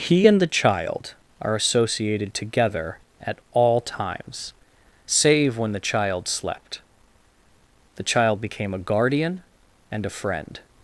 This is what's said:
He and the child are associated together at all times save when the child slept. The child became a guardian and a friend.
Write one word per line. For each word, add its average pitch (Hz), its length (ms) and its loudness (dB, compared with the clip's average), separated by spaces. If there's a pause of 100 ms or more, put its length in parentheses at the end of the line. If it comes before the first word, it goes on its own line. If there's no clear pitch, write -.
He 180 260 6
and 208 140 8
the 175 80 2
child - 600 0 (320)
are 110 140 -2
associated 107 760 0
together 101 640 -2 (260)
at - 140 -6 (160)
all 120 300 4
times - 720 -10 (520)
save 147 520 4
when 110 160 0
the 98 60 -4
child 98 460 -2
slept. - 540 -8 (1160)
The - 60 -8
child 113 360 2
became 104 340 -6
a 92 40 -4
guardian 135 600 0 (520)
and 107 140 -6
a 95 40 -4
friend. - 480 -6 (260)